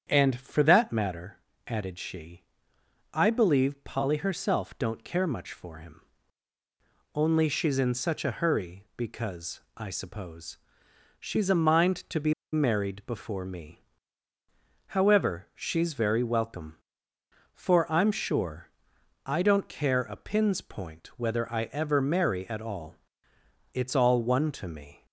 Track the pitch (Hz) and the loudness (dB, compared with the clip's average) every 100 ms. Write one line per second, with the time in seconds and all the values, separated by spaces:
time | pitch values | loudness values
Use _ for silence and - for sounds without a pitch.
0 | - 147 139 123 - - 147 190 226 113 | 2 4 4 0 -2 2 6 6 4 0
1 | 98 85 92 - _ _ - 110 95 87 | 0 -4 -12 -16 _ _ -6 -4 -4 -8
2 | - 87 80 87 _ _ _ _ _ _ | -12 -10 -12 -18 _ _ _ _ _ _
3 | _ 151 190 226 202 139 135 143 - 135 | _ 0 2 4 4 4 2 -2 -6 -2
4 | 135 147 190 180 - 143 95 - 117 113 | 0 0 -2 -4 0 -2 -2 -4 -4 -4
5 | - 175 185 101 - - 87 80 80 - | -4 -2 0 -4 -8 -14 -12 -12 -16 -18
6 | _ _ _ _ _ _ _ _ _ _ | _ _ _ _ _ _ _ _ _ _
7 | _ 151 160 160 160 - 151 135 127 123 | _ -2 2 2 2 0 0 2 0 0
8 | - 156 135 - 170 131 87 92 _ - | -2 -2 -4 -2 0 0 -2 -12 _ -8
9 | 117 - 110 87 87 - _ - 107 - | -8 -4 -6 -6 -12 -14 _ -12 -10 -8
10 | 90 107 90 82 - - _ _ _ _ | -10 -10 -10 -12 -16 -18 _ _ _ _
11 | _ _ - 220 185 175 160 160 180 185 | _ _ -4 -2 2 4 6 6 4 0
12 | - 160 151 151 _ 156 135 104 98 101 | -4 -2 -2 -2 _ 0 2 2 -2 -6
13 | - 113 - 98 92 90 78 82 _ _ | -8 -8 -6 -6 -6 -8 -12 -18 _ _
14 | _ _ _ _ _ _ _ _ _ 196 | _ _ _ _ _ _ _ _ _ 2
15 | 202 208 123 85 - _ - 165 170 139 | 4 6 4 -4 -12 _ -4 -2 -2 0
16 | 104 113 117 117 113 90 78 80 _ _ | 2 2 2 0 -2 -6 -12 -14 _ _
17 | _ _ _ _ _ _ - 180 - 160 | _ _ _ _ _ _ 2 2 4 2
18 | 214 - - 135 87 80 - _ _ _ | 2 0 -2 -2 -2 -6 -18 _ _ _
19 | _ _ - 151 190 202 - - 143 127 | _ _ -4 0 4 2 0 -2 0 2
20 | 120 104 - 214 214 190 - - 85 80 | 0 -10 -2 0 2 0 -6 -8 -8 -10
21 | - - 117 113 117 117 117 147 151 147 | -20 -4 -2 -2 -2 -4 -4 -4 0 2
22 | 135 175 156 92 95 107 113 95 80 - | 2 2 0 -2 -4 -6 -4 -6 -8 -16
23 | _ _ _ _ _ _ _ 127 127 139 | _ _ _ _ _ _ _ -6 -2 2
24 | 123 123 117 127 156 - 85 76 73 - | 4 4 2 2 0 -4 -8 -8 -14 -20
25 | _ | _